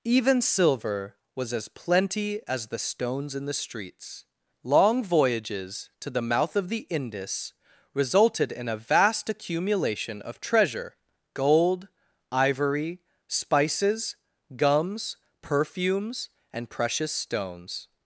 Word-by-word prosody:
Even 255 +2 +4
silver 110 - +2 0.2
was 125 -2 -4
as 110 -2 -3
plenty 195 - 0
as 125 -4 -3
the 115 - -6
stones 135 +3 -3
in 140 0 -5
the 145 - -3
streets. 105 -8 -7 0.4
Long 210 - +5
voyages 115 - 0
to - - -7
the 125 -1 -2
mouth 120 - +1
of 195 -3 0
the 225 0 -4
Indus 115 - -4 0.4
resulted 190 - +4
in 120 -1 -7
a 110 -1 -2
vast 205 - +4
accumulation 175 - -2
of - - -11
treasure, - - +2 0.4
gold, 170 +7 +4 0.4
ivory, 140 +6 +1 0.3
spices, 200 +9 +1 0.4
gums, 155 - +1 0.3
perfumes, 185 - -1 0.2
and 115 0 -8
precious 150 +6 -1
stones. 90 -8 -5
145 Hz, 115 wpm, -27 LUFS, 120-195 Hz, 0.4 s, Long